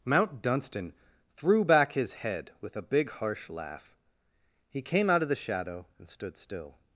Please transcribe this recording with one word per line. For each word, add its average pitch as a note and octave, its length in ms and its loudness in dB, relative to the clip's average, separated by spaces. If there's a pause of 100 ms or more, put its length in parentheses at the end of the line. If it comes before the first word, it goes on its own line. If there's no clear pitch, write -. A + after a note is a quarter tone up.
Mount C#3+ 380 0
Dunstan A2 520 -2 (440)
threw G3+ 260 4
back D3+ 300 6
his B2+ 200 0
head F#2 460 -6
with - 160 -10
a G#2+ 60 -4
big, C#3 300 0
harsh - 380 -6
laugh. D#2 460 -10 (760)
He C#3 120 -6
came G3 280 0
out F3 140 6
of D3 60 -2
the C#3+ 60 2
shadow F2+ 500 -6 (120)
and F#2 120 -20
stood - 280 -10
still. D#2 400 -12 (180)